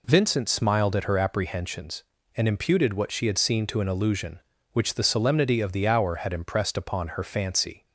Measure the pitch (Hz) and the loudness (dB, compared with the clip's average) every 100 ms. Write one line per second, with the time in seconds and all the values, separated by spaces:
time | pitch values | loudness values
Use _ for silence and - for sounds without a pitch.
0 | - 160 208 143 113 - 107 107 104 98 | 6 4 6 0 -2 0 2 4 2 2
1 | 95 98 95 101 92 90 87 - 78 - | 2 2 2 0 -2 -4 -6 -8 -10 -14
2 | _ _ _ - 110 107 - 185 131 98 | _ _ _ -2 0 0 2 2 2 0
3 | 104 - 113 101 - 113 107 113 95 92 | -4 -2 0 0 0 0 0 0 0 0
4 | 107 98 85 87 _ _ _ 120 - - | 0 0 -4 -12 _ _ _ -2 -2 0
5 | - 113 120 151 131 120 101 98 101 117 | 0 2 2 2 2 2 0 0 2 2
6 | 95 85 95 85 85 107 101 - - 95 | 2 -2 -4 -6 -2 -2 -2 -4 -4 -6
7 | 85 - 90 110 95 92 - - _ | -4 -6 -6 -4 -2 -2 -4 -8 _